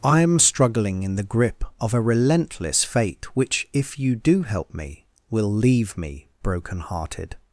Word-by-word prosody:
I 150 +4 +5
am 170 0 +4
struggling 115 -10 +4
in 95 0 -4
the 105 - -2
grip 115 +4 -1 0.2
of 115 0 -3
a 120 - +2
relentless 125 +9 +2
fate - - -3
which, 130 -1 0
if 140 0 -3
you 130 -2 0
do 160 - +2
help 110 - -6
me, 75 +1 -13 0.2
will 105 -2 -1
leave 110 -3 +1
me 75 -3 -11
broken 90 0 -6
hearted." 80 - -9
115 Hz, 170 wpm, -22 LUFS, 95-130 Hz, 0.2 s, I